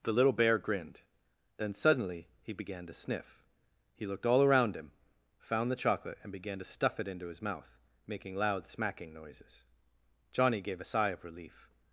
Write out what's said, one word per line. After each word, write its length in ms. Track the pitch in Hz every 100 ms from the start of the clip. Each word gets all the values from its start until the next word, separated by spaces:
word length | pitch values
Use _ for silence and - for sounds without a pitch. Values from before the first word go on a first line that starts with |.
The 80 | 120
little 200 | 110 135
bear 260 | 113 113 110
grinned. 440 | - 98 80 - _ _ _ _ _ -
Then 160 | 104
suddenly 540 | 101 156 139 95 87 - _
he 120 | -
began 340 | 95 95 90 87
to 60 |
sniff. 500 | - - 101 - - _ _ _ _ _
He 120 | _ 101
looked 180 | 98
all 160 | 120 127
around 340 | 139 135 117
him, 180 | 82 76 _ _ _ _ _
found 340 | - 113 120
the 40 |
chocolate 420 | 127 123 98 - -
and 80 | 104
began 260 | 95 101 95
to 60 |
stuff 340 | 92 - 131 -
it 80 | 98
into 200 | 90 87
his 140 | 82
mouth, 360 | 107 85 - - _ _ -
making 280 | 104 98
loud 300 | 95 104 95
smacking 480 | - - 107 - 82
noises. 500 | 80 78 71 - - _ _ _ _ _ _ _
Johnny 280 | - 127 110
gave 220 | 95 90
a 40 |
sigh 260 | 92 117 104
of 160 | 90
relief. 440 | 87 85 80 - - _ _